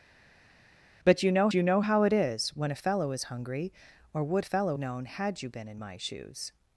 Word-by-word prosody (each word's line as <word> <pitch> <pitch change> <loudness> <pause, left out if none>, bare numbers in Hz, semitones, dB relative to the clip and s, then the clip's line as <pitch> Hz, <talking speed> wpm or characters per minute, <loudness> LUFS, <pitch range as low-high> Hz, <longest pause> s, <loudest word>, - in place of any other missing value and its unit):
But 180 0 +7
you 190 -1 +4
know 195 +3 +5
you 180 -1 +3
know 185 +3 +4
how 210 0 +4
it 205 +1 +4
is 125 - +2
when 150 -1 -4
a 140 - -4
fellow 185 -6 -1
is 130 0 -3
hungry, 130 +8 -7 0.4
or 155 -1 -1
would 190 +7 0
fellow 185 -7 -1
known 130 -1 -6
had 200 - -5
you 130 - -7
been 115 -2 -12
in 105 0 -14
my 105 -4 -12
shoes. - - -8
155 Hz, 205 wpm, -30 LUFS, 125-195 Hz, 0.4 s, But